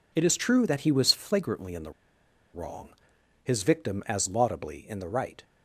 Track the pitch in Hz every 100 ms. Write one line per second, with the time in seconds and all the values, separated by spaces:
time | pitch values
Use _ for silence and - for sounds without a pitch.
0 | _ - 165 - - 254 220 139 156 135
1 | 123 - - 202 156 101 92 85 78 -
2 | _ _ _ _ _ 85 80 - - _
3 | _ _ _ _ - 117 98 165 - 98
4 | - 101 95 104 120 85 78 73 - 104
5 | 87 117 151 - _ _